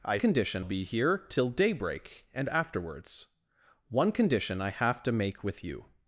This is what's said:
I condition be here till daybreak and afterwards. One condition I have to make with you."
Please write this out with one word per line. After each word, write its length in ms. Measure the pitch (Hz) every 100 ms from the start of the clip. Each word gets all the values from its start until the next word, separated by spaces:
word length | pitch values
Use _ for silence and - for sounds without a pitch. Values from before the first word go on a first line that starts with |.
I 140 | - 104
condition 480 | 233 139 98 95
be 220 | 87 95
here 340 | 92 113 139 190
till 300 | - - 127
daybreak 760 | 123 - 160 90 71 - - _
and 160 | 127 135
afterwards. 800 | 160 165 95 85 71 - - - _ _ _ _ _ _
One 240 | 117 190
condition 480 | 220 208 113 - 95
I 100 | 98
have 320 | - 117 123
to 80 | -
make 320 | 117 101 -
with 180 | 101 -
you." 240 | 85 67 - _